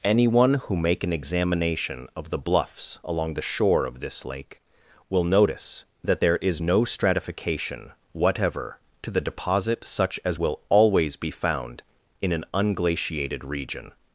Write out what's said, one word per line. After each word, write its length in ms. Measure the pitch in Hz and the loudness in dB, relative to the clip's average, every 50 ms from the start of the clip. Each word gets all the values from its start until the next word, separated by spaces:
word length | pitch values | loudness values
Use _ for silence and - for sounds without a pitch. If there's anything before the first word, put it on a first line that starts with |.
| - | 2
Anyone 520 | 101 107 117 120 117 113 120 123 131 139 | 4 4 4 4 6 6 6 6 6 4
who 200 | 135 - - 101 | 0 0 -2 -2
make 280 | 87 80 85 87 - - | 0 2 2 2 2 0
an 100 | 90 85 | -2 -2
examination 920 | 80 71 76 87 87 90 90 90 85 85 85 82 76 - - 67 64 64 - _ | -2 -2 -2 0 0 2 2 0 0 0 0 -2 -2 -4 -6 -8 -10 -12 -10 _
of 160 | - 80 80 | -12 -6 -6
the 80 | 82 73 | -6 -4
bluffs 580 | 67 85 90 85 65 - - - - - - - - | 0 2 2 2 2 0 -10 -12 -10 -10 -10 -10 -8
along 320 | - 85 80 80 80 78 | -4 -4 -2 -2 -2 -4
the 60 | - | -4
shore 440 | - - - - 110 101 90 76 67 | -6 -6 -2 2 4 4 4 4 2
of 140 | 64 62 64 | -2 -6 -8
this 260 | 69 69 - - - | -8 -6 -6 -6 -6
lake 340 | 65 67 67 67 _ - _ _ _ _ _ _ _ _ _ _ _ | -8 -10 -10 -12 _ -20 _ _ _ _ _ _ _ _ _ _ _
will 120 | 95 92 85 | 0 0 2
notice 600 | 85 92 101 104 87 - - - - - - - _ _ _ - | 4 6 6 6 4 2 -6 -8 -10 -10 -12 -14 _ _ _ -2
that 200 | - 92 - | -2 0 2
there 160 | - 85 85 | 4 2 2
is 240 | - - 95 85 78 | 2 0 -2 0 0
no 240 | 85 82 90 104 120 | 0 2 2 2 2
stratification 1040 | - - - - 98 90 87 - - 92 - - 87 80 76 - - 65 58 53 57 - _ _ _ | 0 -2 0 0 0 0 0 -4 -6 -12 -6 -4 -4 -4 -4 -6 -8 -10 -10 -14 -18 -20 _ _ _
whatever 680 | _ 80 80 92 - - 104 87 73 73 62 53 - _ _ _ _ _ | _ 0 0 2 2 2 -2 -2 -2 -4 -8 -8 -12 _ _ _ _ _
to 80 | - 120 | -12 -4
the 120 | 98 92 | -2 -2
deposit 640 | 73 78 - - - 90 92 101 95 110 117 - - | -2 -2 -8 -6 -2 0 0 0 2 0 -4 -4 -6
such 360 | - - - 95 92 - - _ | -8 -2 0 0 0 -2 -4 _
as 140 | 90 85 | -4 -2
will 240 | 82 82 76 - - _ | 0 0 -2 -2 -4 _
always 480 | _ - 104 110 110 98 90 80 76 71 | _ 6 6 8 8 6 4 2 2 -2
be 160 | _ - 80 | _ -6 -6
found 500 | - - - 85 78 69 62 60 - - _ _ _ _ _ _ _ _ | -4 -2 -2 -2 -2 -2 -6 -8 -12 -16 _ _ _ _ _ _ _ _
in 120 | - 90 85 | -2 0 0
an 100 | 80 - _ - | 0 -2 _ -2
unglaciated 920 | 95 104 107 98 87 87 85 85 - - - 80 73 69 69 71 67 69 | 0 0 0 0 0 0 0 0 0 -4 -4 -4 -4 -4 -4 -6 -8 -6
region. 460 | 67 71 71 67 62 - 67 57 52 - _ _ _ | -6 -6 -6 -6 -8 -10 -10 -12 -14 -20 _ _ _